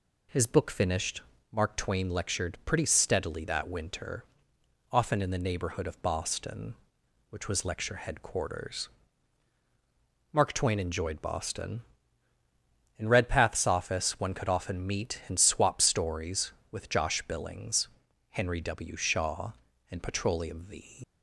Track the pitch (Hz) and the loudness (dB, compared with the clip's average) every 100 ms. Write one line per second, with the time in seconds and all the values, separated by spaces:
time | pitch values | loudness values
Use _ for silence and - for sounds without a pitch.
0 | _ _ _ 143 117 151 - - 95 92 | _ _ _ 0 4 4 4 0 2 2
1 | - - - _ _ 107 104 - - 95 | -2 -6 -18 _ _ 0 0 0 -2 0
2 | 92 87 - - 87 - - 160 147 - | 0 -2 -2 -2 -4 -6 0 0 4 2
3 | - 101 85 80 82 80 87 87 78 - | 4 2 2 -6 -2 -2 -2 -6 -6 -10
4 | - - - _ _ _ _ _ _ 127 | -8 -10 -12 _ _ _ _ _ _ 2
5 | 117 107 95 92 92 87 85 - 90 - | 2 0 0 0 -2 -2 -4 -4 -8 -2
6 | 90 80 78 - - 101 110 117 _ _ | -2 0 -2 -4 -6 -8 -10 -12 _ _
7 | _ _ _ 104 - 98 92 80 - 98 | _ _ _ -10 -2 -2 -2 -4 -6 -6
8 | - - - 92 76 - - - - _ | -8 -10 -6 -4 -4 -6 -8 -8 -10 _
9 | _ _ _ _ _ _ _ _ _ _ | _ _ _ _ _ _ _ _ _ _
10 | _ _ _ 151 139 - 127 104 90 85 | _ _ _ 2 2 4 2 2 0 -2
11 | 80 76 80 80 - - 92 107 - _ | -2 -4 -4 -4 -4 -6 -6 -8 -12 _
12 | _ _ _ _ _ _ _ _ _ - | _ _ _ _ _ _ _ _ _ -6
13 | 110 120 117 139 113 - - 90 - 92 | 8 8 8 6 6 4 2 2 2 -2
14 | - - 95 92 - 90 - 92 92 101 | -2 -2 -4 -2 0 0 0 -4 -2 -2
15 | 117 - - 90 - - 98 - - - | -4 -10 -6 2 4 6 2 6 2 2
16 | 82 80 82 95 - - _ 92 - - | -2 -4 -4 -4 -6 -10 _ -12 -2 0
17 | 78 - - 80 87 87 107 - - _ | 0 -2 -4 -8 -8 -10 -2 -2 -2 _
18 | _ _ _ - 92 85 82 80 80 - | _ _ _ -4 -2 -2 -4 -8 -10 -4
19 | - 92 80 82 107 - _ _ _ 87 | -2 0 0 -2 -8 -10 _ _ _ -8
20 | - - 107 82 82 80 92 - - - | -6 -2 0 0 -4 -8 -12 -16 -18 -20
21 | - _ | -20 _